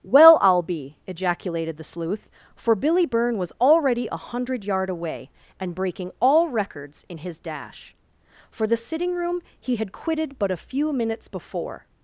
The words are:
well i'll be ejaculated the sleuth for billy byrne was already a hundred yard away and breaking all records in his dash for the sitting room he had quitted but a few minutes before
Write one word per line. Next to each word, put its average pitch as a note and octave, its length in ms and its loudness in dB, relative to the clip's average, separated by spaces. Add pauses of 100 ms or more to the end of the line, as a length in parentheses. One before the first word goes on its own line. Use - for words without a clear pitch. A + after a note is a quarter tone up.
well A3 380 10
i'll F3+ 220 4
be D#3 340 -8 (100)
ejaculated E3+ 680 -4
the D#3 60 -10
sleuth E3+ 440 -4 (280)
for A#3 200 2
billy E4 300 2
byrne A#3 320 -2
was F3+ 240 -4
already C4 500 4
a E3 60 -6
hundred B3 480 -6
yard F#3+ 240 -2
away D#3+ 400 -6 (300)
and F3+ 160 -6
breaking F#3 440 -4
all D4+ 300 4
records F#3 580 -6
in E3 120 -12
his E3 200 -8
dash C#3+ 560 -12 (560)
for A3 160 -2
the A3+ 100 2
sitting F4 380 -2
room F4 260 -2 (180)
he B3 180 -2
had G3+ 140 -6
quitted D#4 480 -4
but G3 140 0
a F3+ 40 -2
few D4 360 -4
minutes A3+ 360 -4
before - 580 -8 (180)